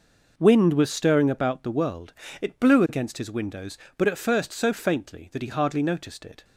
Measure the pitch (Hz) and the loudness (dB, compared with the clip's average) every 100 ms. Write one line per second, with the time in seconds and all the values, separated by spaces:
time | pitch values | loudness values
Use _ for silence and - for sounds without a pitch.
0 | _ _ _ _ 180 233 180 147 147 - | _ _ _ _ 6 6 6 4 0 0
1 | 160 151 143 131 131 127 123 120 160 85 | 2 4 2 0 -2 -2 -6 -4 -4 -6
2 | 90 _ - - - _ 254 269 175 139 | -16 _ -20 -10 -12 _ 4 4 4 0
3 | 120 - 107 113 104 95 98 - - - | -6 -8 -8 -6 -8 -8 -14 -16 -20 -2
4 | 202 175 - 233 - - 233 - - 147 | -2 0 -2 -2 -2 -4 -2 -2 -2 -2
5 | - 85 85 135 127 127 147 147 151 170 | -6 -20 -14 -10 -8 -4 -2 -2 -2 -4
6 | - - - - _ | -10 -18 -20 -20 _